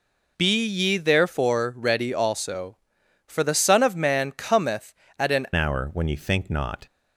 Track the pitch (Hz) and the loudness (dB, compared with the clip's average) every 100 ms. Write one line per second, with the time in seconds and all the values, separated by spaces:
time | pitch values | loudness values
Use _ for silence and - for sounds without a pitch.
0 | _ _ _ - 180 220 226 185 190 196 | _ _ _ 0 2 2 0 -2 0 0
1 | 156 151 175 - 123 117 120 123 117 117 | 4 4 2 0 0 0 -2 -4 -2 0
2 | 120 98 110 107 - 92 92 - _ _ | -2 -2 -2 -2 -6 -8 -10 -14 _ _
3 | _ _ _ - 147 151 - 202 254 175 | _ _ _ -4 -2 0 4 4 4 0
4 | 151 139 135 - - 226 143 107 - _ | -2 0 -4 -8 0 2 2 -6 -10 _
5 | _ - 139 139 131 85 76 67 67 87 | _ -4 0 0 0 0 0 -2 -4 -2
6 | 80 73 - 95 - 78 65 - - _ | -2 -2 -2 -2 0 -4 -4 -8 -16 _
7 | _ | _